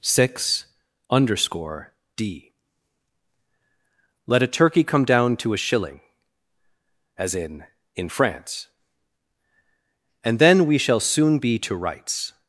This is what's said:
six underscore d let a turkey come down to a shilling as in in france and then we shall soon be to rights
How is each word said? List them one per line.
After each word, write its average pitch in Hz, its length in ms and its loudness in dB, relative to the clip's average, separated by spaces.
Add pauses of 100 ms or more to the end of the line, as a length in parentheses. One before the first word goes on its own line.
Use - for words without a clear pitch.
six - 600 -2 (460)
underscore 90 800 -2 (220)
d 95 380 -8 (1700)
let 123 160 2
a 127 60 2
turkey 160 380 2
come 139 180 2
down 123 340 2
to 113 140 -4
a 101 60 -2
shilling 82 420 -4 (1160)
as 92 180 -6
in 78 300 -8 (320)
in 90 100 -6
france - 600 -4 (1600)
and 113 160 0
then 175 260 6
we 147 120 2
shall 120 240 0
soon 156 360 2
be 120 220 0
to - 160 -6
rights - 560 -8 (160)